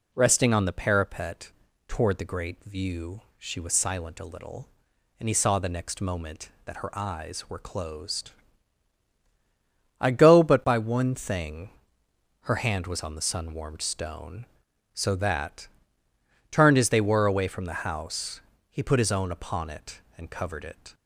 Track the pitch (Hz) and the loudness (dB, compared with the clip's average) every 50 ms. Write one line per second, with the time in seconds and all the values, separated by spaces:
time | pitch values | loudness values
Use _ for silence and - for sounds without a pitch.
0 | _ _ _ 131 123 117 - - 135 120 113 107 98 95 - - - 113 104 101 | _ _ _ 4 4 4 6 4 4 4 4 4 2 0 -2 -2 0 4 4 4
1 | 95 - - - 87 82 - _ - - _ _ _ _ _ _ _ - - - | 2 0 -4 -8 -8 -8 -8 _ -18 -20 _ _ _ _ _ _ _ -8 0 2
2 | 123 104 95 - 90 - - 90 85 85 87 _ _ 104 98 98 95 92 87 85 | 2 2 2 0 -6 -6 -6 -6 -6 -6 -8 _ _ -10 -6 -4 -4 -4 -4 -6
3 | 82 85 95 110 _ _ _ _ - - - 92 85 85 - - - 98 95 92 | -8 -10 -12 -14 _ _ _ _ -12 -10 -10 -8 -4 -2 0 0 0 0 -4 -4
4 | 82 82 82 - 90 87 85 82 - - - - 135 _ _ _ _ _ _ _ | -8 -12 -12 -14 -14 -14 -14 -16 -14 -14 -14 -14 -14 _ _ _ _ _ _ _
5 | _ _ _ _ 113 110 107 - - 110 98 98 92 90 87 82 - - - - | _ _ _ _ -4 0 0 2 4 4 2 2 0 -2 -4 -6 -8 -10 -8 -6
6 | 101 92 90 87 82 78 78 - - - _ _ _ - 82 - - - - 101 | -4 -4 -4 -6 -6 -10 -12 -14 -16 -18 _ _ _ -14 -12 -10 -10 -8 -6 -6
7 | 104 101 87 80 80 85 - - - - - 85 - - - 101 87 80 78 76 | -6 -4 -6 -8 -10 -10 -12 -12 -10 -10 -12 -12 -12 -8 -6 -6 -6 -6 -8 -10
8 | 87 - - - - - - _ _ _ _ _ _ _ _ _ _ _ _ _ | -8 -8 -8 -8 -8 -10 -20 _ _ _ _ _ _ _ _ _ _ _ _ _
9 | _ _ _ _ _ _ _ _ _ _ _ _ _ _ _ _ _ _ _ _ | _ _ _ _ _ _ _ _ _ _ _ _ _ _ _ _ _ _ _ _
10 | - 131 127 - 151 156 170 170 165 151 143 127 - 131 120 117 107 110 117 123 | -2 -2 6 10 10 12 12 10 10 6 4 4 4 2 2 2 0 0 0 0
11 | 131 127 127 - - - 101 90 80 78 76 80 87 104 - _ _ _ _ _ | 0 0 -2 -4 -4 -4 -4 -4 -4 -6 -8 -12 -14 -14 -16 _ _ _ _ _
12 | _ _ _ _ _ _ _ _ _ - 117 - - 117 101 95 87 90 87 - | _ _ _ _ _ _ _ _ _ -2 -2 0 0 -2 -2 -2 -2 -4 -6 -6
13 | - 80 78 78 - - - 87 82 82 78 80 78 76 80 80 - - - - | -6 -8 -8 -6 -6 -4 -4 -4 -8 -8 -8 -10 -10 -10 -10 -8 -8 -8 -6 -6
14 | 85 78 78 76 78 80 85 113 120 _ _ _ _ _ _ _ _ _ _ - | -8 -8 -8 -12 -14 -14 -14 -14 -16 _ _ _ _ _ _ _ _ _ _ -4
15 | - 104 98 92 101 101 87 71 73 - _ - - - _ _ _ _ _ _ | -2 -2 0 0 0 -2 0 -2 -4 -8 _ -16 -20 -20 _ _ _ _ _ _
16 | _ _ _ _ _ _ _ _ _ _ - - 156 151 143 131 120 - - 113 | _ _ _ _ _ _ _ _ _ _ 4 6 8 8 8 6 4 4 4 2
17 | 104 101 107 107 104 101 98 98 95 90 - - 95 85 80 - - 98 80 76 | 4 4 4 4 4 4 2 2 0 -2 -4 -8 -8 -6 -6 -6 -6 -6 -6 -6
18 | 80 - - - - - - - _ _ _ _ _ _ _ - 131 - 143 123 | -8 -8 -8 -8 -8 -10 -12 -16 _ _ _ _ _ _ _ -8 0 2 2 2
19 | 113 95 104 95 95 90 87 - - - - 87 80 76 76 - _ - - - | 4 2 0 0 -2 -4 -6 -8 -8 -6 -4 -4 -4 -6 -10 -14 _ -18 -18 -18
20 | _ _ _ - 82 78 - - 92 90 80 76 - 80 82 _ _ - - _ | _ _ _ -16 -14 -12 -8 -6 -6 -6 -6 -8 -10 -12 -14 _ _ -20 -20 _
21 | _ | _